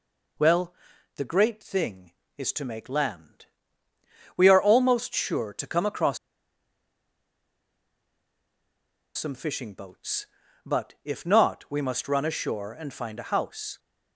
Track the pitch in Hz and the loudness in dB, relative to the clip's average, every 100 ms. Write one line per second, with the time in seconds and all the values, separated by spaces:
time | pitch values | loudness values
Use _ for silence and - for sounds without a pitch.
0 | _ _ _ _ 151 170 175 _ - _ | _ _ _ _ 4 4 0 _ -20 _
1 | _ - 127 170 226 220 - 190 143 95 | _ -10 -2 2 2 0 -4 -2 -2 -6
2 | 92 _ _ - 135 - 131 113 110 143 | -20 _ _ -8 -6 -6 -6 -8 -4 -2
3 | 139 87 78 _ - _ _ _ _ _ | -2 -4 -20 _ -20 _ _ _ _ _
4 | _ _ - - 185 190 202 240 254 240 | _ _ -12 4 8 8 8 4 6 2
5 | - - - 151 107 - 131 170 202 - | 0 -6 -2 -2 -4 -8 -2 0 -2 0
6 | 151 - _ _ _ _ _ _ _ _ | 0 0 _ _ _ _ _ _ _ _
7 | _ _ _ _ _ _ _ _ _ _ | _ _ _ _ _ _ _ _ _ _
8 | _ _ _ _ _ _ _ _ _ _ | _ _ _ _ _ _ _ _ _ _
9 | _ - 151 131 160 - 113 98 95 92 | _ -10 -8 -6 -6 -6 -10 -10 -14 -12
10 | - - - _ _ _ 139 139 - - | -8 -8 -10 _ _ _ -4 -4 -4 -14
11 | 147 131 170 214 143 - - 147 135 123 | -8 -6 2 4 4 0 -8 -4 -2 -4
12 | - 139 151 156 143 107 101 135 151 - | -2 -2 0 -4 -4 -4 -6 -8 -12 -8
13 | 117 107 110 196 104 - - - _ _ | -8 -8 -2 -2 -2 -10 -14 -14 _ _
14 | _ | _